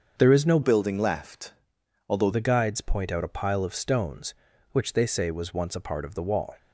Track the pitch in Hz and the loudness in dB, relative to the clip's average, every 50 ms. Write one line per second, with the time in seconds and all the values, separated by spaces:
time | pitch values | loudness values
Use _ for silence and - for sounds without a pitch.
0 | _ _ _ - 131 127 135 143 147 165 165 156 117 131 117 107 95 101 98 98 | _ _ _ 6 8 8 8 6 6 4 2 4 4 4 4 4 2 0 -2 0
1 | 110 104 82 76 - - - _ - - _ _ _ _ _ _ _ _ _ _ | 0 -2 -2 -4 -8 -18 -18 _ -20 -20 _ _ _ _ _ _ _ _ _ _
2 | _ - 101 98 104 98 98 117 110 131 123 120 113 110 104 - - - - 104 | _ -6 0 0 0 0 0 0 0 2 2 2 2 0 -4 -6 -2 -2 0 0
3 | 95 87 90 85 85 85 _ - - 98 101 98 95 87 - - - - 131 123 | 0 -2 -2 -4 -4 -6 _ -4 -2 -2 0 0 -2 -4 -6 -8 -2 -2 0 0
4 | 98 76 65 - - - - _ _ _ _ _ _ _ _ 135 - - - 113 | 0 -4 -8 -10 -14 -14 -14 _ _ _ _ _ _ _ _ -4 -4 0 0 0
5 | 117 110 - - 90 85 80 82 85 85 - 90 87 87 - 90 - - 80 76 | 0 0 -2 -2 -2 -4 -4 -6 -8 -6 -4 -6 -6 -4 -6 -10 -8 -6 -6 -6
6 | 73 73 - 82 85 95 104 95 69 - - _ _ _ | -6 -6 -8 -6 -4 -2 -2 -4 -4 -6 -14 _ _ _